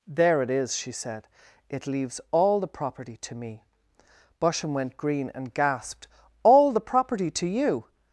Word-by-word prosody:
"There 170 -1 +3
it 130 - -3
is," 130 -2 -1
she 125 - -4
said, 110 -3 -9 0.4
"it 140 0 -9
leaves 135 -3 -5
all 195 +5 +4
the 190 - -4
property 130 -5 -9
to 115 - -11
me." 115 -2 -13 0.8
Busham 165 -2 0
went 130 -2 -4
green 145 -2 -3
and 130 -2 -10
gasped, 140 -4 -2 0.3
"All 275 +6 +9
the 220 - -2
property 250 -8 0
to 175 - -2
you!" 240 +11 -1
140 Hz, 160 wpm, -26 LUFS, 130-175 Hz, 0.8 s, All